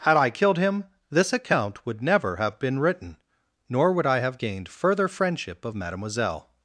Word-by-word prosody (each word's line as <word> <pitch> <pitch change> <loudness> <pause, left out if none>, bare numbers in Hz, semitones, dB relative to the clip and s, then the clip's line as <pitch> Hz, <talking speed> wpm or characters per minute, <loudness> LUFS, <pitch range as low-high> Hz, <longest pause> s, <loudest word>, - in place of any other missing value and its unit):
Had 155 0 +6
I - - +5
killed 200 -2 +3
him 195 +2 +1 0.2
this 180 - +3
account 105 - 0
would 115 -1 -6
never 190 - +2
have 105 -1 -2
been 135 +2 -2
written, 155 - -1 0.5
nor 145 +9 +3
would 170 -4 +1
I 130 -2 +4
have 130 +1 -3
gained 95 -7 -6
further 190 - +1
friendship 160 - -3
of 115 -2 -7
Mademoiselle. 105 +4 -5
130 Hz, 180 wpm, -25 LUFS, -, 0.5 s, Had